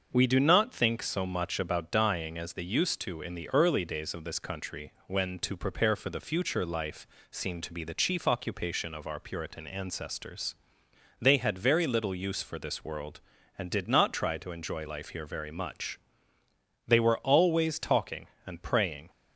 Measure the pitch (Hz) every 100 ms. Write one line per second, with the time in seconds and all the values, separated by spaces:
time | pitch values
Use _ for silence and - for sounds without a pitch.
0 | _ 127 127 131 147 185 214 - 113 113
1 | - 101 92 90 87 - 90 87 80 110
2 | 110 90 80 82 85 - 87 117 175 -
3 | - 82 82 87 80 139 175 127 85 78
4 | 78 87 82 - - 80 - 76 76 _
5 | - 95 92 90 - 95 98 - 110 107
6 | - 80 - 165 - 110 85 82 78 -
7 | - - - - 95 87 - 78 80 80
8 | - 180 - 123 - - 87 82 85 78
9 | 80 73 - 90 80 - 78 98 92 -
10 | 76 - 80 90 - - _ _ _ _
11 | _ _ 120 139 120 92 117 165 160 113
12 | 107 92 95 95 - 80 76 - 80 76
13 | 73 - _ _ _ - 92 101 90 135
14 | 202 - 90 80 92 85 80 82 78 76
15 | 76 82 78 82 76 82 85 - - -
16 | _ _ _ _ _ _ _ _ - 117
17 | 113 113 - 143 180 165 160 156 - 123
18 | - 80 85 _ - 87 - 117 95 73
19 | - _ _